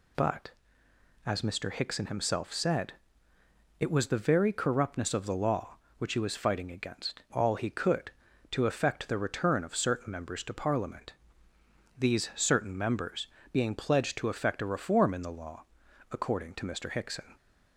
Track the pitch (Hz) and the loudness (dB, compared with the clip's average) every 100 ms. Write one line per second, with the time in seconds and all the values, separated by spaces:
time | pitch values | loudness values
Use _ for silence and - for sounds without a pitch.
0 | _ - 151 - - _ _ _ _ _ | _ 0 0 0 -14 _ _ _ _ _
1 | _ _ - 104 110 - 104 - 131 - | _ _ -4 -2 -2 -2 -6 -4 -4 -4
2 | 104 104 - 87 - - 165 147 92 - | -6 -4 -2 -2 -2 -2 0 0 -2 -12
3 | _ _ _ _ _ _ _ _ 151 151 | _ _ _ _ _ _ _ _ 2 2
4 | 123 120 104 165 208 202 147 127 143 - | 2 0 4 4 4 2 2 2 2 0
5 | - 113 101 92 107 101 - - _ _ | 0 0 0 0 2 2 -2 -18 _ _
6 | 117 120 107 - 110 92 90 90 92 90 | -2 0 -2 2 2 2 -4 -10 -12 -8
7 | - - - 123 117 104 107 - 185 - | -10 -10 -6 2 2 2 -2 0 2 2
8 | - _ _ _ - - 117 - 151 - | -2 _ _ _ -6 2 2 4 0 0
9 | - 110 101 - 175 127 82 - 127 120 | -4 -2 -2 0 2 2 -2 -2 0 0
10 | - 90 87 90 - - 151 143 87 87 | -4 -8 -8 -8 -8 -4 0 0 -2 -8
11 | - - - _ - _ _ _ _ - | -18 -20 -20 _ -20 _ _ _ _ 0
12 | 127 117 - - - 127 104 92 107 117 | 4 4 0 -2 4 4 2 -2 0 0
13 | 87 - - - - 131 113 107 - 147 | -2 -8 -12 -14 -2 0 0 -2 2 2
14 | 120 - 117 - 113 - 101 95 - 214 | 2 -2 -4 0 -2 0 -4 -4 2 4
15 | 160 90 87 82 80 82 - _ _ - | 4 2 -6 -8 -10 -12 -20 _ _ -20
16 | - - - 101 82 - 92 85 - 123 | -12 -6 -2 -2 -2 -8 -6 -6 -4 -6
17 | - - - - _ _ _ | -4 -10 -12 -20 _ _ _